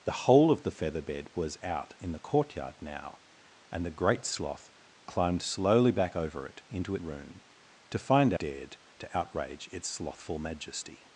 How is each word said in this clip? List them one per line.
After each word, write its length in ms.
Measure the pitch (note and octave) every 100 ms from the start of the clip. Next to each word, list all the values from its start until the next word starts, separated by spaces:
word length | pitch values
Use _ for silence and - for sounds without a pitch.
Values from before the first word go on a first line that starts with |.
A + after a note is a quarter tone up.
The 80 | -
whole 380 | - - C3+ D#3+
of 140 | C#3+
the 80 | -
feather 300 | - D#2+ D#2
bed 280 | D2 C#2+ D2
was 240 | - D#2+ -
out 320 | F#2 D#2 - -
in 120 | F#2
the 140 | D#2+
courtyard 500 | - D3 C#3+ - C2+ -
now, 380 | D#2 D2 C#2+ - - - - - -
and 140 | F2
the 60 | E2+
Great 340 | D#2+ F2+ B2+
Sloth 460 | - - D2+ C#2+ - - - -
climbed 380 | - - F2 F2
slowly 480 | - - F#2+ A#2 B2
back 240 | G2 F2+
over 320 | F2+ D#2+ D2 C2+
it 160 | - -
into 260 | F#2+ F2+ F#2+
room 420 | E2 C#2+ C#2+ F#2 - - - - -
to 80 | A2
find 360 | - C3+ C3+ F2
dared 400 | D#2 C#2 C2+ - - -
to 180 | - F2+
outrage 520 | E2 E2+ C2+ C#2+ -
its 160 | F#2 -
Slothful 500 | - D#2 - - D#2+
Majesty. 680 | D#2 D#2+ - - - D#2+ -